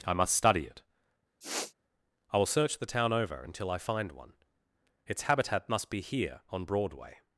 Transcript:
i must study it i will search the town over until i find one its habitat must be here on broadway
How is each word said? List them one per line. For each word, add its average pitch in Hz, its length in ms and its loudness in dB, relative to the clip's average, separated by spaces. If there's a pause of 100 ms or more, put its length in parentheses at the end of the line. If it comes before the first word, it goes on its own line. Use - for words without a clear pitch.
i 90 100 -2
must 90 200 4
study 92 320 6
it - 160 -18 (1500)
i 104 60 2
will 101 80 6
search - 340 0
the 123 60 -4
town 117 280 0
over 98 280 -2
until 90 300 -6
i 90 60 0
find 110 340 -2
one 65 220 -18 (760)
its - 160 -6
habitat 131 460 2
must 113 200 0
be 101 120 -4
here 87 480 -4
on 92 160 -4
broadway 90 540 -4 (180)